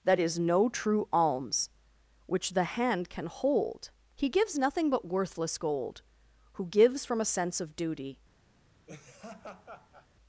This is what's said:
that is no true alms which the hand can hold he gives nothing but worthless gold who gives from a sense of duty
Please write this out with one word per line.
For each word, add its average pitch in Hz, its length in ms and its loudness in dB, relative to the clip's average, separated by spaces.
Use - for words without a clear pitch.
that 185 160 4
is 165 200 0
no 175 300 4
true 214 420 0
alms 139 580 0
which - 260 -2
the 180 120 2
hand 190 460 -2
can - 160 -8
hold - 680 -2
he - 140 -2
gives 392 280 0
nothing 294 320 0
but 262 160 0
worthless 165 520 -2
gold 143 460 -4
who 190 120 -8
gives 233 400 6
from 233 140 -2
a 214 60 0
sense 180 340 0
of 160 160 -8
duty 151 440 -6